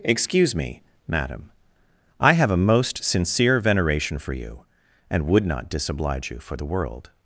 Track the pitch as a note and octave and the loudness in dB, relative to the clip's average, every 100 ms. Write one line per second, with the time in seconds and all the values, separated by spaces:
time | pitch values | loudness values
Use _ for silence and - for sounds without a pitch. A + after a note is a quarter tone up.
0 | C#3+ A#2 - F#3 E3+ E2+ B1+ A#1+ _ _ | 0 0 2 2 2 0 -6 -10 _ _
1 | - D#2+ C2+ A1+ - _ _ _ _ _ | -4 -4 -4 -8 -14 _ _ _ _ _
2 | _ _ C#3 E3 C3 F2+ G2 A2+ B2+ - | _ _ 4 6 4 4 4 4 2 -6
3 | - F#2 F2 - B2 B2+ G#2+ G2 E2 D2+ | -2 0 0 2 2 2 2 2 2 0
4 | - C#2+ - C2+ A1+ A1+ _ _ _ _ | -2 -6 -8 -8 -10 -14 _ _ _ _
5 | _ F2+ D2 G#2 F#2+ C2 - D2+ - C#2+ | _ -2 4 2 2 -4 -4 -6 -6 -4
6 | D2 C2+ - A#1+ - D2+ D2 F#2 C#2 A#1+ | -4 -4 -8 -12 -10 -10 -6 -4 -4 -8
7 | - _ | -18 _